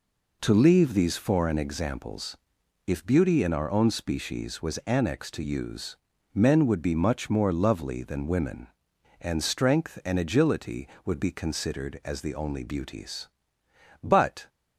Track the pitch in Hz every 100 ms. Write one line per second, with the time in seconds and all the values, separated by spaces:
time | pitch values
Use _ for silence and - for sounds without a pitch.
0 | _ _ _ _ - 104 151 180 151 101
1 | 85 - - 92 82 78 71 73 78 64
2 | 57 52 - - _ _ _ _ - 87
3 | 92 143 185 160 87 78 76 104 113 -
4 | - 69 - 60 57 - 80 76 - 127
5 | 104 67 - - 73 71 58 57 - -
6 | _ _ _ 95 120 156 139 95 87 82
7 | 95 123 - 107 101 85 104 95 69 64
8 | 62 71 73 90 69 60 62 _ _ _
9 | _ _ 87 82 - - 131 151 165 -
10 | 92 92 82 113 156 101 - 60 67 -
11 | - 78 92 - 82 76 80 71 69 69
12 | - 71 78 65 76 69 60 71 65 53
13 | 50 - - _ _ _ _ _ - _
14 | - 190 101 - - _ _